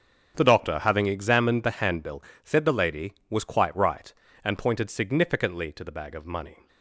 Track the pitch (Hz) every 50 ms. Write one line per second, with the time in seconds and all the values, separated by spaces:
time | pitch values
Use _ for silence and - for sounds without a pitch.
0 | _ _ _ _ _ _ _ - 147 123 117 104 - - 80 76 - 107 101 104
1 | 104 98 101 98 101 117 120 120 120 117 117 117 113 117 - - 110 95 87 82
2 | 80 80 73 69 - - - _ _ - - 156 151 156 135 104 90 82 73 73
3 | 82 98 _ _ _ _ 107 110 - - - 113 98 85 - 92 101 87 - -
4 | - - _ _ _ _ - - - 104 101 - - 123 117 - 113 - - -
5 | 113 98 131 156 - - - - - 98 87 85 85 78 - - 87 78 76 80
6 | 76 73 73 80 76 85 87 85 78 - - - _ _ _ _